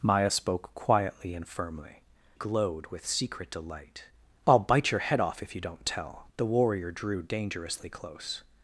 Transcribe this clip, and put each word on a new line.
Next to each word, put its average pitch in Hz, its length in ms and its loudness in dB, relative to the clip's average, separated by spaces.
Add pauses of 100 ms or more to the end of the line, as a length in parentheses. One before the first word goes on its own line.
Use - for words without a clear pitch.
Maya 101 280 6
spoke - 440 -2
quietly 98 640 2
and 85 120 -10
firmly; 78 540 -10 (320)
glowed 104 540 -2
with 87 180 -12
secret - 460 -4
delight. 80 540 -12 (420)
"I'll 127 120 10
bite 127 300 2
your 107 100 0
head 139 200 0
off 87 220 0
if - 120 -12
you 92 80 -8
don't 85 240 -10
tell." - 420 -8 (100)
The 113 80 0
warrior 107 440 2
drew 95 320 -4
dangerously 90 680 -6
close. - 540 -12 (200)